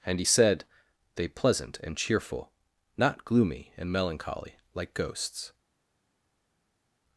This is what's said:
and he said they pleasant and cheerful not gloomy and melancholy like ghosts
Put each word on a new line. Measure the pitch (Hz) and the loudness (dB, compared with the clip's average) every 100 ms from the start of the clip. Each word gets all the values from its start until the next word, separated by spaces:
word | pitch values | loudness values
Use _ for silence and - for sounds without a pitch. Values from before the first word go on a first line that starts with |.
and | - 92 | -2 -2
he | |
said | 92 - 110 90 - _ _ _ _ | 2 6 6 4 -4 _ _ _ _
they | - 85 | -6 -6
pleasant | - 131 104 62 - | 2 2 2 -4 -10
and | 82 78 | -10 -6
cheerful | - 110 - 62 - _ _ _ _ - | 0 0 0 -8 -10 _ _ _ _ 0
not | 135 - | 0 0
gloomy | - 120 98 67 - - | 2 4 4 0 -12 -10
and | 87 | -4
melancholy | 92 92 78 - - - - _ | 0 -2 -4 -6 -8 -10 -18 _
like | 90 90 | -10 -6
ghosts | - 92 - - - - _ _ _ _ _ _ _ _ _ _ _ _ _ _ _ _ | -4 -6 -6 -8 -10 -14 _ _ _ _ _ _ _ _ _ _ _ _ _ _ _ _